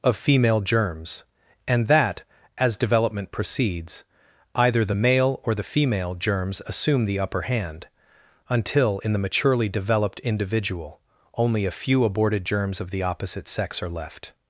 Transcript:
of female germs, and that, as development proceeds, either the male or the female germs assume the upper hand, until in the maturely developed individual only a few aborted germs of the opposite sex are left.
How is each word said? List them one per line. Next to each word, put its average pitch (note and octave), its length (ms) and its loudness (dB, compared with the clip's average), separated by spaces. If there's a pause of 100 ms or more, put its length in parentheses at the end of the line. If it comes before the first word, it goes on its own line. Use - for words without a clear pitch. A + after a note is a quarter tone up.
of B2 140 2
female A#2+ 440 4
germs, F#2 600 -2 (440)
and A#2+ 200 2
that, B2+ 360 2 (340)
as B2 180 2
development A2 560 0
proceeds, F#2 720 -2 (520)
either A#2+ 280 2
the G2+ 120 0
male C3 500 2
or A2+ 100 0
the G2+ 100 -4
female G2+ 500 0
germs F#2+ 520 -2
assume C3 400 0
the G2 140 0
upper F#2+ 220 -2
hand, E2+ 460 -6 (600)
until A#2 520 2
in G#2+ 160 -2
the G#2 60 0
maturely A#2 480 0
developed G#2 540 0
individual G2+ 760 -2 (360)
only A2+ 300 2
a F#2 60 0
few C3 320 2
aborted G#2 440 0
germs G2+ 340 -2
of F2+ 120 -6
the F#2+ 100 -2
opposite F2+ 440 -4
sex - 360 -2
are F2 80 -4
left. D#2+ 420 -10 (180)